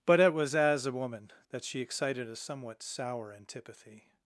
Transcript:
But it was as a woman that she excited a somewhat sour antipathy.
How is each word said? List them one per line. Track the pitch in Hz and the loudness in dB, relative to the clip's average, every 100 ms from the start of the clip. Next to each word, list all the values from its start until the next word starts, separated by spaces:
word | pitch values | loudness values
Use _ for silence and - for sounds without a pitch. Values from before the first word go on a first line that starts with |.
But | - 170 | 6 8
it | 185 | 8
was | 156 143 | 6 0
as | 156 151 147 131 | 4 4 2 -2
a | |
woman | 127 127 113 104 - _ | -4 -6 -8 -16 -20 _
that | 127 | -10
she | - 135 | -6 -6
excited | 123 - 139 127 117 | -6 -2 -2 -2 -8
a | |
somewhat | 113 - 139 120 110 | -10 -10 -10 -12 -12
sour | - - 123 123 107 | -12 -8 -6 -8 -10
antipathy. | 104 101 123 113 - 113 107 _ _ | -16 -16 -16 -16 -20 -20 -20 _ _